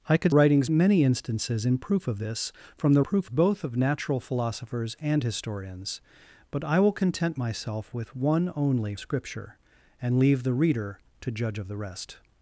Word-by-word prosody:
I 155 - +6
could 175 0 +2
writings 145 -2 +6
many 170 +1 +5
instances 120 -2 0
in 125 +1 +3
proof 195 +2 -2
of 115 -5 -2
this 110 +1 -4 0.2
from 145 -2 +3
the 140 -1 +6
proof 190 +7 0
both 180 +7 +2
of 125 -6 -6
natural 135 +1 0
philosophers 120 -1 -4
and 150 -1 +1
historians, 100 -4 -6 0.5
but 145 - -4
I 160 +3 +2
will 205 +1 +5
content 170 -5 -1
myself 110 -2 -5
with 120 0 -8
one 155 +7 +1
only 125 -8 0
Scripture, - - -7 0.4
and 125 +1 +1
leave 135 -1 +4
the 130 -1 0
reader 115 - 0 0.2
to 130 - -5
judge 110 -1 -4
of 100 -3 -8
the 105 0 -8
rest. 100 -4 -9
130 Hz, 175 wpm, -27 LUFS, 115-150 Hz, 0.5 s, I